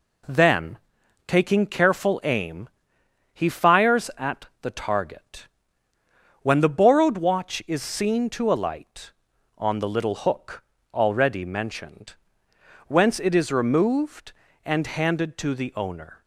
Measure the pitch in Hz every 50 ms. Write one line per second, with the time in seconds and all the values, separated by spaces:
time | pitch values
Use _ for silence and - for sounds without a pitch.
0 | _ _ _ _ _ - 135 143 165 170 120 85 82 80 98 - _ _ _ _
1 | _ _ _ _ _ - - 175 175 - 202 202 202 202 - - 175 185 185 -
2 | - 202 190 - - 147 127 107 90 82 80 85 110 - _ _ _ _ _ _
3 | _ _ _ _ _ _ _ - 165 170 - - - 170 175 190 214 233 233 233
4 | - - - - 131 139 143 _ - _ _ _ - 127 - - - - 104 101
5 | 92 76 - - _ _ - - - _ _ _ _ _ _ _ _ _ _ _
6 | _ _ _ _ _ _ _ _ _ 135 139 143 156 156 143 135 196 233 277 302
7 | 320 311 226 185 165 175 185 185 180 - - - - - 160 143 - - - -
8 | 208 208 220 233 240 226 - - 240 220 175 113 92 85 78 - - _ _ -
9 | - - _ _ _ _ _ _ _ _ _ _ 107 107 107 107 104 101 104 117
10 | 110 110 101 - - 185 - - _ - - - _ _ _ _ _ _ - 120
11 | 113 107 104 117 135 135 104 95 90 90 92 101 110 110 - - - 80 - -
12 | 104 - - _ _ _ _ _ _ _ _ _ _ - - - - _ 135 165
13 | 196 226 214 - - 185 175 175 147 - 139 127 120 120 131 160 175 226 254 285
14 | 302 294 - - _ - _ _ _ _ _ _ _ - 156 156 151 - - 156
15 | 156 165 170 156 165 160 143 - - 143 135 127 131 123 _ 107 101 92 87 82
16 | 80 76 - _ _